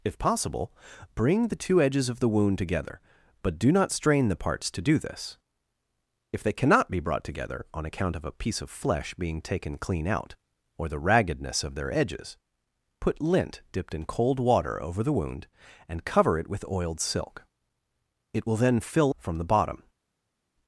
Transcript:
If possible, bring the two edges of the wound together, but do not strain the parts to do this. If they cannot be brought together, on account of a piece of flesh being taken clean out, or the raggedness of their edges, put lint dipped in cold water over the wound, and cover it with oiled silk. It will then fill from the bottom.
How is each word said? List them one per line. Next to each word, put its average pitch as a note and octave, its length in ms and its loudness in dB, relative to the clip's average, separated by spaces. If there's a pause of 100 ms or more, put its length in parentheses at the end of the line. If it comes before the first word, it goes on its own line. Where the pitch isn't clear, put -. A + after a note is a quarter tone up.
If G2 140 -4
possible, D#3 540 -2 (440)
bring G3+ 340 2
the G3+ 60 -4
two F#3 260 2
edges C3+ 280 2
of A#2+ 100 -6
the B2 100 4
wound G#2 280 4
together, E2+ 420 -4 (440)
but E2+ 160 -2
do A2+ 120 6
not F#3+ 200 4
strain C#3+ 380 4
the F2 60 2
parts - 360 -4
to - 100 -6
do C#3 160 2
this. - 400 -8 (960)
If - 100 -6
they G#2+ 100 0
cannot G3+ 360 4
be F2+ 100 -2
brought D#2 240 -2
together, B1+ 500 -8
on D#2 120 -4
account E2+ 300 -2
of D#2 100 -8
a D2 60 -4
piece - 300 -4
of C#2+ 80 -10
flesh - 460 -2
being D#2+ 260 -4
taken D#2 360 -6
clean E2 300 -2
out, - 280 -4 (420)
or E2+ 100 -4
the D2+ 120 -6
raggedness D#2 640 2
of C#2 120 -8
their C#2 160 -4
edges, - 460 -4 (640)
put - 220 0
lint D#3 400 0 (100)
dipped - 220 -6
in D#2+ 120 -6
cold C3 340 0
water F2 420 2
over F2 220 -4
the D3 100 0
wound, C#2+ 340 -2 (400)
and E2+ 180 -8
cover B2+ 340 4
it E2 80 -6
with - 220 -6
oiled F2 300 -2
silk. - 440 -4 (880)
It A2 140 -2
will A2+ 120 0
then B2 220 4
fill C#3+ 380 2
from E2 200 -4
the E2+ 80 -4
bottom. G2 380 2 (840)